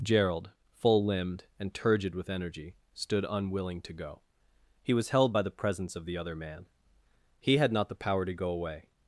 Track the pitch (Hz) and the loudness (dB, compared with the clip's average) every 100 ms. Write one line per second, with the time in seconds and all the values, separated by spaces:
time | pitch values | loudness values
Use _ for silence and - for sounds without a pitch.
0 | 107 110 95 85 - _ _ _ 120 110 | 4 4 4 0 -8 _ _ _ 4 6
1 | 104 98 90 90 - _ 98 - 117 107 | 4 0 -2 -6 -12 _ -8 -2 2 2
2 | 95 90 90 92 87 80 76 - _ - | 2 -6 -6 -6 -6 -10 -16 -18 _ -14
3 | - 104 95 104 98 98 92 90 - 82 | -4 -2 -2 -4 -2 -4 -4 -8 -10 -12
4 | 78 - _ _ _ _ _ _ - 120 | -12 -12 _ _ _ _ _ _ 0 0
5 | 113 131 131 107 98 - 104 92 90 - | 2 4 4 2 -2 -2 -2 -2 -6 -8
6 | 82 87 85 80 78 78 - _ _ _ | -6 -6 -6 -8 -10 -12 -18 _ _ _
7 | _ _ _ _ - 139 135 110 101 - | _ _ _ _ 2 4 4 2 0 -2
8 | 104 98 92 90 92 87 82 78 - _ | 0 0 0 -2 -2 -2 -4 -8 -16 _